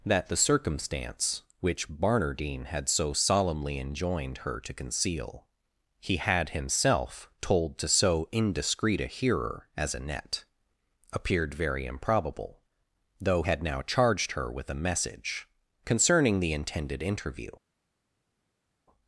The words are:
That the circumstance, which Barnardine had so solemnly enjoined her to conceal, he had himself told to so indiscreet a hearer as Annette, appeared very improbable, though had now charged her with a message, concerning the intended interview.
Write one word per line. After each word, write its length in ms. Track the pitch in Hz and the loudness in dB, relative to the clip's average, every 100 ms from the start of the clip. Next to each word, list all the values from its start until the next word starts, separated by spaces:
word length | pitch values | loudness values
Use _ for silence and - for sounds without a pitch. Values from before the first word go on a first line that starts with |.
That 240 | 104 95 - | 2 0 2
the 80 | 87 | 0
circumstance, 1040 | - 147 - 73 - 71 60 - - - _ _ | 4 2 2 -4 -4 -4 -6 -4 -4 -4 _ _
which 300 | 90 85 - | -2 -2 -6
Barnardine 760 | 76 95 117 76 67 73 67 | 0 2 4 2 -2 -4 -4
had 240 | - 76 67 | -4 -4 0
so 240 | - 78 | 0 0
solemnly 680 | 69 - 98 92 78 71 69 | 0 2 4 2 0 -2 -4
enjoined 600 | 67 71 87 87 65 65 | -6 -2 -2 -2 -4 -6
her 200 | 71 - | -6 -8
to 120 | - | -10
conceal, 720 | - 65 - 95 80 58 - _ _ _ _ _ _ | -10 -6 -2 -2 -2 -6 -12 _ _ _ _ _ _
he 180 | - 90 | -2 0
had 320 | - 90 76 | 2 2 0
himself 800 | 78 67 - 139 92 62 - - _ | -4 -2 2 4 4 0 -10 -20 _
told 380 | - 95 80 67 | 2 2 2 -4
to 100 | 82 | 0
so 400 | - 98 80 80 | 4 4 4 0
indiscreet 680 | 113 110 78 - - 110 95 | 0 0 0 -2 0 2 0
a 60 | |
hearer 600 | 67 - 127 85 57 - _ - | -2 0 0 2 -2 -6 _ -4
as 160 | 76 | -4
Annette, 500 | 64 67 71 - - - _ _ _ _ _ _ | -4 -6 -8 -6 -10 -10 _ _ _ _ _ _
appeared 400 | - - 92 78 | -8 0 0 0
very 320 | 71 78 67 | -2 -2 -2
improbable, 760 | 64 65 - 110 76 64 50 - _ _ _ _ _ _ | -4 -4 0 2 0 -6 -12 -12 _ _ _ _ _ _
though 240 | 95 90 | 2 2
had 200 | 85 82 | 2 0
now 200 | 82 67 | -2 -4
charged 500 | - - 123 95 - | -2 2 4 2 -2
her 180 | - 60 | -4 -6
with 200 | 64 65 | -6 -6
a 40 | |
message, 720 | 69 87 85 58 - - - - _ _ _ | -2 -2 -2 -4 -6 -8 -10 -12 _ _ _
concerning 560 | - 113 - 175 135 98 | -2 2 6 6 6 4
the 140 | 85 | 2
intended 480 | 76 71 85 71 69 | 0 -4 -4 -4 -4
interview. 480 | 82 101 - 69 - - _ _ _ _ _ _ _ _ _ _ _ _ _ _ | -2 -2 -6 -10 -12 -16 _ _ _ _ _ _ _ _ _ _ _ _ _ _